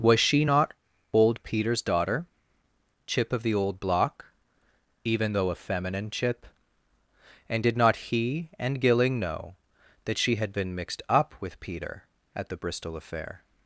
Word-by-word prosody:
Was 115 0 +7
she 145 +4 +6
not 145 +1 +4 0.4
old 110 +1 +5
Peter's 115 +2 0
daughter, 95 - 0 0.8
chip 120 +1 -1
of 120 -1 -2
the 115 -2 +1
old 100 -2 -1
block, 90 -2 0 0.8
even 110 -2 0
though 95 -2 +1
a 90 - -3
feminine 95 +3 -5
chip? 120 +1 -2 1.0
And 115 0 -1
did 120 -1 +3
not 115 -2 +6
he 125 +8 -2
and 130 +2 -2
Gilling 125 0 +4
know 85 -3 -5 0.5
that - - -3
she 120 -1 +3
had 105 -2 -3
been 95 -2 -3
mixed 90 -1 -6
up - - +4
with - - -9
Peter - - -9 0.3
at - - -7
the - - -7
Bristol 80 0 -6
affair? 80 - -9
115 Hz, 155 wpm, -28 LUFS, 95-120 Hz, 1.0 s, Was